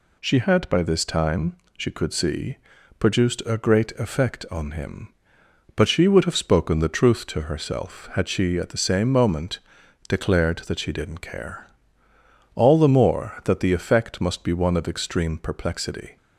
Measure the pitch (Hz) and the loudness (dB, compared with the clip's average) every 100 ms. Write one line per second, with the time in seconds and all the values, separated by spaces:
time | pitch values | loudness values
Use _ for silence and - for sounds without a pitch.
0 | _ _ - 135 151 180 - 90 82 82 | _ _ 0 0 2 0 2 -2 0 -2
1 | - 82 78 80 80 175 _ _ - - | -2 -2 0 -2 -4 -6 _ _ -10 -4
2 | 80 - 82 - 110 - _ _ _ _ | -6 -2 -4 -4 -8 -10 _ _ _ _
3 | 110 123 120 - - 110 117 110 113 - | 0 2 0 -2 -6 -4 2 2 2 -6
4 | 117 - 127 - - 85 73 78 57 50 | -8 -2 -2 -4 -10 -8 -8 -8 -10 -12
5 | 104 _ _ _ _ _ _ - 107 - | -18 _ _ _ _ _ _ 2 2 4
6 | 185 196 170 - - 90 - 80 80 - | 6 6 4 -4 2 2 4 0 0 4
7 | 123 113 - - 78 78 - - - - | 4 4 -2 -8 -6 -8 -6 -8 -8 -14
8 | - - 92 - 92 87 82 - - 92 | -6 -4 -2 0 0 0 -4 -6 0 0
9 | 117 131 120 76 85 - _ _ _ _ | 2 4 2 0 -6 -12 _ _ _ _
10 | _ 95 - 90 82 87 - 85 - 78 | _ -4 2 2 2 -2 -6 -6 -6 -6
11 | 76 80 - - 73 95 - _ _ _ | -8 -10 -12 -12 -12 -14 -20 _ _ _
12 | _ _ _ _ _ - 120 160 151 131 | _ _ _ _ _ 2 6 6 6 6
13 | 101 76 - - - 95 92 87 - 117 | 4 2 -8 -8 -2 0 2 0 2 0
14 | - - 87 - - 87 90 87 82 82 | 0 -4 -4 -4 -4 0 0 0 -2 -8
15 | - 90 82 78 - - - - - 76 | -4 -2 -2 -4 -8 -6 -8 -6 -8 -10
16 | - _ _ | -16 _ _